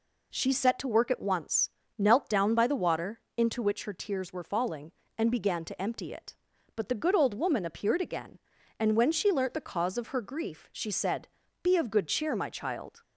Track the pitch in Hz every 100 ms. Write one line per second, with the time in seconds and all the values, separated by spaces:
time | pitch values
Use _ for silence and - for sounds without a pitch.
0 | _ _ _ - 262 254 254 254 269 220
1 | 233 247 190 180 - - - _ _ -
2 | 202 262 - 208 202 226 240 262 180 160
3 | 180 226 _ - 233 247 202 202 - 185
4 | - 196 185 180 165 208 247 151 156 _
5 | _ - 226 226 190 175 165 - 202 233
6 | 156 - - _ _ _ _ - 202 214
7 | 330 392 269 202 349 254 170 - 202 311
8 | - 143 120 - _ _ _ _ 214 214
9 | 254 330 415 311 254 302 - 175 175 202
10 | 226 254 196 285 240 156 - - 220 -
11 | 190 165 - _ _ _ 359 370 247 208
12 | 165 - 311 220 139 - 139 120 76 -
13 | _